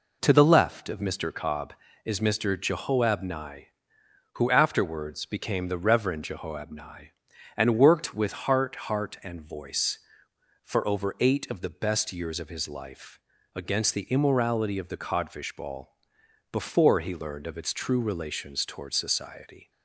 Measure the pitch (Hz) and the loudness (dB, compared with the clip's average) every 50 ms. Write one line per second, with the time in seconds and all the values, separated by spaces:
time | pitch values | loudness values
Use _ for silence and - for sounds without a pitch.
0 | _ _ _ _ - - 131 143 147 160 170 139 90 73 - - - - - 92 | _ _ _ _ 4 6 8 8 10 10 8 8 6 4 -2 -12 -8 -8 -6 -2
1 | 101 98 92 - - 82 - - - 78 76 73 73 - - _ _ _ _ _ | -2 -2 -2 -2 -4 -6 -4 -2 -2 -2 -2 -2 -6 -8 -12 _ _ _ _ _
2 | _ - 107 92 107 107 101 - - 101 95 92 - - 95 85 - - 135 127 | _ -4 -2 2 2 2 2 2 0 0 0 0 0 -4 -4 -2 0 0 2 4
3 | 120 113 107 95 98 90 85 78 76 73 71 71 - _ _ _ _ _ _ _ | 4 2 2 0 -2 -6 -6 -6 -8 -10 -12 -16 -18 _ _ _ _ _ _ _
4 | _ _ _ _ _ _ _ - 120 123 123 135 156 151 - - 101 80 80 78 | _ _ _ _ _ _ _ -4 0 4 4 4 4 4 2 0 0 0 -2 -6
5 | 76 76 76 - - _ 107 98 - - 104 92 90 87 90 87 87 107 117 117 | -6 -6 -8 -10 -8 _ -6 -6 -4 -4 -2 -2 -2 -2 -4 0 4 4 4 4
6 | 104 98 82 78 73 - - - - 82 78 73 76 76 78 76 - - - - | 2 -2 -4 -4 -6 -8 -8 -8 -8 -8 -8 -8 -10 -12 -14 -16 -14 -16 -18 -18
7 | 76 - _ _ _ _ _ - - - - - 110 120 113 110 131 151 170 156 | -20 -20 _ _ _ _ _ -20 -20 -14 -2 0 2 2 6 8 8 8 8 6
8 | - - - 107 107 98 - - - - 131 131 135 127 - - - - 110 104 | 0 -8 -2 -2 -2 -2 -2 -4 0 2 2 2 2 -2 -6 -12 -4 -2 -2 -2
9 | 104 95 - - - 95 87 82 78 76 80 76 71 69 69 - - - - - | -2 -4 -8 -12 -10 -10 -10 -10 -10 -10 -10 -10 -10 -6 -6 -4 -4 -4 -6 -8
10 | _ _ - _ _ _ _ _ _ _ _ _ _ - - 117 - 104 104 95 | _ _ -20 _ _ _ _ _ _ _ _ _ _ -2 -2 0 2 2 -2 0
11 | 101 98 - - 123 131 135 143 - - 117 87 90 87 82 _ - 107 107 - | -2 -4 0 2 2 2 2 2 -2 -8 -8 -6 -6 -8 -6 _ -2 -2 0 -2
12 | - - 92 87 85 82 80 82 82 78 87 80 - 76 73 69 67 67 65 - | -4 -4 -6 -6 -6 -4 -6 -6 -8 -8 -8 -8 -8 -8 -8 -12 -12 -12 -14 -16
13 | - - - _ _ _ _ _ _ _ _ 98 92 - 98 107 107 - - 107 | -20 -20 -20 _ _ _ _ _ _ _ _ -10 -4 -2 0 0 0 0 -2 -2
14 | 92 - 123 139 147 143 135 127 117 120 117 113 110 104 101 98 90 90 92 - | -2 0 2 2 4 4 4 4 2 2 2 0 0 0 -2 -4 -4 -6 -8 -8
15 | - - 92 87 85 71 - 76 71 - - - 73 71 67 67 67 _ _ _ | -4 -2 0 -2 -2 -2 -8 -10 -10 -10 -10 -8 -8 -8 -8 -10 -12 _ _ _
16 | _ _ _ _ _ _ _ _ _ _ - 110 - - - 175 160 143 107 85 | _ _ _ _ _ _ _ _ _ _ -6 -6 -6 0 2 6 6 6 6 6
17 | 78 92 90 78 80 76 73 73 71 82 76 82 80 - - - - - 127 123 | 2 -2 -6 -4 -6 -8 -8 -6 -8 -8 -8 -6 -8 -6 -6 -6 -2 0 0 2
18 | 117 110 95 85 80 76 - - - 73 69 - - - - - 71 69 - - | 2 0 -2 -2 -4 -6 -6 -8 -10 -8 -6 -6 -6 -6 -8 -12 -10 -6 -6 -4
19 | - 71 - - - - - - - - - - - _ _ _ | -2 -2 -4 -4 -4 -10 -14 -16 -18 -18 -20 -20 -20 _ _ _